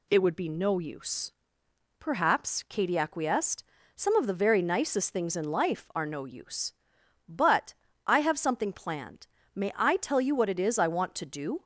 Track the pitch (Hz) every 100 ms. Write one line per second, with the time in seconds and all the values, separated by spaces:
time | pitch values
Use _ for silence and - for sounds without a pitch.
0 | _ 202 185 165 170 156 196 185 156 -
1 | - - - _ _ _ _ _ _ _
2 | 320 220 165 240 - - - - 180 170
3 | 151 - 156 226 - - _ _ _ -
4 | 392 440 233 180 202 214 175 180 311 214
5 | - 190 170 165 151 160 349 - - 165
6 | 151 151 131 123 - - - _ _ _
7 | _ _ - 165 320 185 - - _ _
8 | - 254 302 294 285 240 208 - - 156
9 | 110 - - _ _ - 196 - 233 370
10 | - 277 262 277 208 180 196 226 165 170
11 | 185 - 147 143 147 320